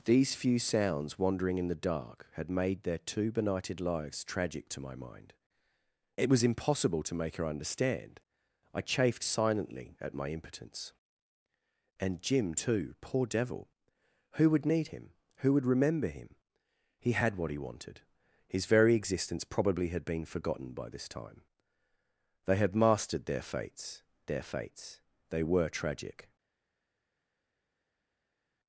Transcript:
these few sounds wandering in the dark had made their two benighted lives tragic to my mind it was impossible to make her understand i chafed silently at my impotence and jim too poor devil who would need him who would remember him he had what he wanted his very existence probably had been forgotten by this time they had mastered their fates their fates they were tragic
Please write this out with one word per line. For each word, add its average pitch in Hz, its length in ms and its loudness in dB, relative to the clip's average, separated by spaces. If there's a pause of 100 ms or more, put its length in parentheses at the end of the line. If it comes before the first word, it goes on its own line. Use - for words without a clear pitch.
these 131 280 6
few 123 240 2
sounds 95 600 0
wandering 92 400 2
in 90 80 -2
the 87 80 0
dark 73 580 -4
had 80 160 -6
made 92 320 0
their 85 160 -2
two 107 340 -2
benighted 101 480 -2
lives 82 440 -4
tragic 87 460 -4
to - 100 -8
my 67 160 -10
mind 53 400 -16 (840)
it 131 100 2
was 123 160 6
impossible 117 600 2
to - 120 -6
make 82 200 -4
her 82 100 -2
understand 76 720 -4 (540)
i 92 80 -2
chafed - 400 2
silently 101 800 -2
at - 140 -6
my 69 140 -4
impotence - 640 -12 (1040)
and 92 220 -4
jim 110 340 0
too 87 440 -2
poor 131 280 -2
devil 120 400 -4 (680)
who 160 140 6
would 151 160 2
need 156 220 0
him - 240 -14 (260)
who 135 160 4
would 135 140 4
remember 131 400 4
him 69 260 -10 (680)
he 123 120 0
had 107 260 2
what 82 140 -2
he 73 80 -4
wanted - 420 -12 (460)
his 95 180 0
very 110 300 8
existence 95 480 -2
probably 90 460 0
had 85 140 -4
been 82 220 -2
forgotten 71 480 -4
by 60 160 -8
this - 180 -12
time 53 360 -14 (1000)
they 95 100 6
had 98 180 2
mastered 107 540 4
their 67 160 -2
fates - 580 -10 (260)
their 71 160 -4
fates - 560 -10 (300)
they 82 140 0
were 82 260 2
tragic - 640 -8 (2250)